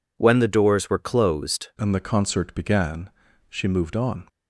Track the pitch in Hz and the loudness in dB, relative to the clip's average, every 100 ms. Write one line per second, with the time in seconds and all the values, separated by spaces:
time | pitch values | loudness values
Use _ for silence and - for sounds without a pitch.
0 | _ _ 113 123 113 110 104 101 - 98 | _ _ 4 4 2 4 4 2 0 -4
1 | - 123 101 78 71 - - - 104 95 | -2 0 2 0 -6 -8 -10 -6 -2 -2
2 | - 110 101 98 85 - 85 104 82 80 | 0 -2 0 -4 -4 -8 -2 0 -2 -6
3 | 95 _ _ _ _ - 98 92 80 110 | -14 _ _ _ _ -6 -2 -2 -2 -4
4 | 123 95 - _ | -4 -6 -14 _